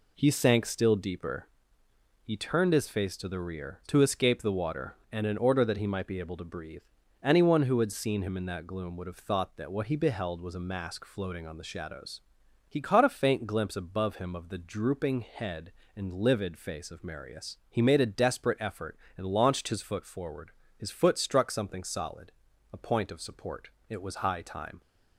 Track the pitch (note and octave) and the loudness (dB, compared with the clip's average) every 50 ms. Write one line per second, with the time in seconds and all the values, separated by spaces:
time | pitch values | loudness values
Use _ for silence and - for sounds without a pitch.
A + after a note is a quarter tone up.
0 | _ _ _ - - D3 C#3 - - B2+ A#2+ A#2 - - - - A2+ A2+ G#2+ G2 | _ _ _ 2 2 2 4 6 6 6 6 6 4 -2 -2 2 4 4 4 4
1 | F#2+ G2+ F2+ - - C#2 B1+ - - _ _ _ _ _ _ _ _ _ _ _ | 2 -4 -6 -4 -6 -6 -6 -6 -8 _ _ _ _ _ _ _ _ _ _ _
2 | _ _ _ _ _ - A2 - - - - E3 F#3 F3+ E3 D3 - - - A2 | _ _ _ _ _ -8 -6 -6 -4 -2 0 2 4 4 4 4 2 2 -2 -2
3 | G2+ F#2 - - - F#2 F#2 F#2 F2 F2 E2 D2+ C#2 C#2 - - _ - - C#3+ | -2 -2 -4 -8 -8 -6 -6 -4 -6 -6 -6 -8 -8 -10 -12 -14 _ 4 6 6
4 | C#3 C3+ - _ B2+ B2 B2 - - G#2+ G2 F#2 F2 D#2+ D#2 C2+ C2 - - _ | 6 6 4 _ 4 4 4 2 0 -2 0 0 -2 -2 -4 -6 -8 -10 -12 _
5 | _ _ - A2 G#2+ G#2+ G#2 G#2 A#2 B2+ C3+ C3+ B2 A2 G#2 G2+ G#2+ G2+ F#2+ F#2+ | _ _ -4 -2 -2 -2 0 2 2 4 4 4 4 2 2 -2 -2 -2 -2 -2
6 | F2+ - F#2+ F#2 F2+ D#2+ F2+ E2 F2+ E2 - E2+ D#2+ D#2+ D#2+ D2+ _ _ _ _ | -4 -4 -6 -6 -6 -8 -8 -10 -10 -10 -10 -12 -12 -12 -14 -16 _ _ _ _
7 | _ _ _ _ - C3 D#3 F3 F3 E3+ E3 D#3 C#3 B2+ C3 A#2 A2+ G#2+ - - | _ _ _ _ 2 4 6 6 8 8 6 4 4 4 4 2 2 2 -2 -4
8 | - A2 G#2 G2+ F#2+ F#2+ F#2 F#2 F#2 F2+ F2 E2+ E2 F2 F#2 F#2+ F2+ F2 F2 F2+ | -2 -2 0 0 -2 -2 -4 -4 -4 -4 -6 -8 -8 -8 -8 -8 -6 -6 -8 -8
9 | F2+ F2+ F2 - - - G#2 F#2+ F#2 - _ - D#2 D2+ F#2+ G#2 A2 A2+ D3+ D3 | -10 -10 -12 -14 -4 -2 0 0 0 -2 _ -12 -10 -6 -4 -4 -2 -2 -2 0
10 | E3 D#3 A#2+ F#2 F#2 F2 F2 E2+ F2 F2+ F2 F2+ F2 F#2 F#2+ F2+ E2+ E2 - - | 0 0 0 0 -4 -4 -4 -6 -8 -8 -8 -6 -6 -6 -6 -6 -6 -8 -10 -14
11 | - - - - G2 F#2 F2+ E2+ E2 D#2+ D#2+ D#2+ E2+ - - F2+ D#2+ D#2 C#2+ - | -16 -14 -8 -6 -6 -6 -6 -8 -10 -10 -12 -12 -12 -10 -10 -8 -8 -8 -10 -14
12 | - - - - _ _ _ _ _ _ _ _ _ _ - D3+ C3+ - F#3 A3 | -14 -16 -16 -18 _ _ _ _ _ _ _ _ _ _ 2 2 4 8 8 8
13 | C4+ C4+ - - - C3+ C3+ - A#2 G2+ G#2 A2 G#2+ F#2+ - G2+ F#2 E2+ F#2 G#2+ | 8 6 4 4 4 4 4 4 0 0 0 0 0 0 -2 -8 -8 -4 0 0
14 | A2 G#2+ G2+ - F#2+ F2 F2 F2 E2 E2+ F#2+ F2 E2+ E2+ - G#2+ A2 B2+ C#3 - | 0 0 -2 -6 -8 -6 -6 -8 -8 -8 -10 -10 -10 -8 -6 -2 0 0 0 0
15 | - C#3 C3 B2 A2 - - - A#2+ G2 E2+ D#2+ D#2+ - - - - _ _ G#2+ | 0 0 0 -2 -4 -8 -10 -8 -6 -6 -6 -8 -10 -14 -20 -20 -20 _ _ -8
16 | G2+ F#2 F2 F#2 G#2 B2 C3 G#2 G2+ F2 E2 - - G2 E2 D2 D2+ - E2+ - | -6 -6 -4 0 2 2 2 2 0 -6 -6 -8 -10 -10 -10 -10 -10 -14 -16 -12
17 | - F2 D#2 D2 C#2 A#1+ B1 D#2 - - - _ _ _ _ A#2+ A#2 B2+ C#3 C#3+ | -12 -12 -10 -10 -12 -14 -14 -14 -14 -14 -14 _ _ _ _ 2 4 6 6 4
18 | B2+ A2 G2 - B2 B2+ - - - A#2+ - - A2 G2 - - E2 D#2 - _ | 4 2 2 2 2 2 2 0 -2 -2 -2 -2 -4 -6 -6 -8 -14 -14 -14 _
19 | - - - - F#2 F#2+ F#2+ G#2 A#2+ C3+ C3 - - - A2+ F#2+ - - G#2 F2+ | -20 -20 -14 -8 -6 0 2 4 6 4 4 2 -2 -4 -6 -6 -4 -6 -6 -6
20 | - - - F#2+ F2 D#2+ D2+ D2+ D#2+ - _ _ _ _ _ _ A2 G2 - - | -6 -10 -12 -10 -10 -10 -10 -12 -14 -18 _ _ _ _ _ _ -12 -12 0 4
21 | - F3+ - - - - - C3+ B2 - - A2 G#2 F#2+ - F#2 F2+ - - - | 4 4 4 4 -2 2 2 2 2 2 -2 -6 -6 -6 -8 -10 -8 -8 -6 -6
22 | E2 D#2 - - - - _ _ _ _ _ _ _ _ - - - - A#2+ A2 | -6 -6 -8 -14 -18 -20 _ _ _ _ _ _ _ _ -16 -16 -4 0 0 0
23 | G2+ - G2+ - - - G2+ - - F#2 D2+ - - - _ _ _ _ A2 G#2 | 0 -2 -8 -14 -14 -16 -16 -12 -10 -10 -10 -10 -14 -20 _ _ _ _ -10 -8
24 | F#2+ F#2+ - - - F#2+ F2+ F2 E2+ - - D#2+ D#2 D2+ - - _ _ _ _ | -8 -10 -8 -2 -2 -2 -2 -2 -8 -12 -10 -10 -10 -10 -14 -18 _ _ _ _
25 | _ _ _ | _ _ _